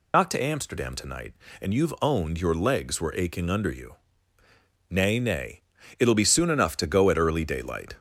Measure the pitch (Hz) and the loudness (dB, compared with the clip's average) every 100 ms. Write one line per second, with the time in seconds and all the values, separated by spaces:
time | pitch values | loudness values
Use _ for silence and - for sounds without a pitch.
0 | _ 165 175 - 135 151 - - 65 64 | _ 2 2 -2 -2 -4 -8 -8 -8 -10
1 | 67 64 58 - - - 95 113 160 - | -10 -12 -12 -18 -20 -8 -4 0 -2 0
2 | 139 127 80 80 87 82 110 127 64 - | 0 0 -2 -2 0 2 0 0 -4 -4
3 | 80 - 87 95 85 101 95 64 60 - | -4 -2 -4 -4 -2 -2 -2 -6 -14 -20
4 | _ _ _ _ _ _ _ _ _ 92 | _ _ _ _ _ _ _ _ _ 0
5 | 98 117 120 80 58 - _ _ - - | 0 0 0 -2 -6 -14 _ _ -20 0
6 | 120 110 104 - 170 147 87 - 82 98 | 4 4 4 2 2 2 0 0 2 6
7 | 98 82 82 80 76 67 62 53 50 - | 6 4 2 0 -4 -6 -6 -10 -12 -18